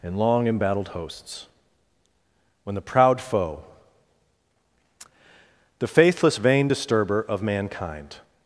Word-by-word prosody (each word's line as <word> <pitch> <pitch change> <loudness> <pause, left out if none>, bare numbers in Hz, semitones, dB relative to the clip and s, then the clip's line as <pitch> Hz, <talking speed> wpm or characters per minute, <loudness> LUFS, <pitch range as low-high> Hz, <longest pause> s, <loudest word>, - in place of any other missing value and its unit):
And 90 +2 -8
long 115 +2 +2
embattled 100 -4 -2
hosts; - - -12 1.2
when 100 - -9
the 100 - -7
proud 130 +6 +4
foe. 130 0 -4 2.1
The - - -4
faithless 165 -1 +4
vain 135 +2 +3
disturber 110 -7 0
of 105 -2 -6
mankind. 95 -8 -6
110 Hz, 100 wpm, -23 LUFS, 100-130 Hz, 2.1 s, proud